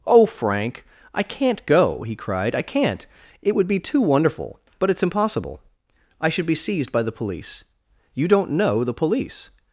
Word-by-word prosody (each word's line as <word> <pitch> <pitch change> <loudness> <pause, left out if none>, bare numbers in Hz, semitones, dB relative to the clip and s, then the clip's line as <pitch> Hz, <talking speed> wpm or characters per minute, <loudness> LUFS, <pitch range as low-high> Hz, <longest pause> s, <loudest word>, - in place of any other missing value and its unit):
"Oh, 230 -2 +9
Frank, 110 - -3 0.3
I - - 0
can't 245 +3 -1
go," 150 - +4
he 115 0 -7
cried, 100 +3 -3
"I - - -1
can't. 275 0 -1 0.4
It 205 - +2
would 195 -4 +2
be 195 -2 0
too 285 - +1
wonderful; 155 - +1 0.2
but 190 - +1
it's 190 0 0
impossible. 210 +4 -1 0.6
I 160 - +3
should 165 +1 -2
be 160 - +2
seized 155 -3 -1
by 115 - +2
the 115 - -3
police. 105 -7 -8 0.5
You 150 +7 -1
don't 200 -5 +4
know 120 -6 +2
the 125 - -2
police." 165 - -2
160 Hz, 180 wpm, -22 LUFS, -, 0.6 s, Oh